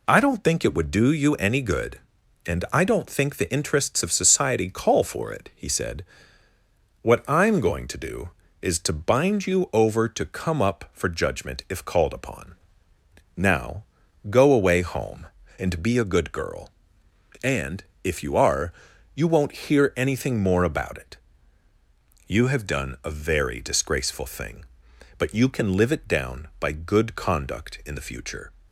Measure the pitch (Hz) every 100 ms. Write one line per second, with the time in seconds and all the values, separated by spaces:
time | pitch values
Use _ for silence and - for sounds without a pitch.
0 | - 143 277 240 - 165 - 78 76 90
1 | 123 156 143 147 98 135 113 67 57 -
2 | _ _ _ _ - 87 - 139 190 202
3 | 123 - 143 - - 139 147 143 - -
4 | 90 - 95 - 135 123 92 - - -
5 | - - 55 52 - _ - - 58 57
6 | - - - _ _ _ _ _ _ _
7 | 113 117 - 151 214 202 87 67 62 67
8 | 67 58 85 _ _ _ 92 85 - 78
9 | - 117 180 208 190 190 - 110 110 110
10 | 113 - - - - 156 98 - - -
11 | 95 82 73 67 71 67 - - - 87
12 | 73 - - - - - _ _ _ _
13 | _ _ _ - 98 76 57 87 - _
14 | _ _ 104 117 143 127 92 87 82 -
15 | 50 - - _ - - 95 82 107 120
16 | 104 90 78 - 50 50 - _ _ _
17 | _ _ _ - 127 127 69 92 - _
18 | 92 - 71 80 123 69 78 - - _
19 | _ - 165 160 143 - - 147 143 -
20 | 131 131 147 117 95 90 87 69 - -
21 | - - _ _ _ _ _ _ _ _
22 | _ _ _ 101 123 135 101 71 67 -
23 | 73 76 73 76 65 60 - - - 69
24 | - - 64 - 55 55 - - _ -
25 | - - - 107 127 - 107 90 120 156
26 | - 80 64 64 78 - 73 78 82 104
27 | 113 - - 82 65 60 - - - 67
28 | - 60 - - - - _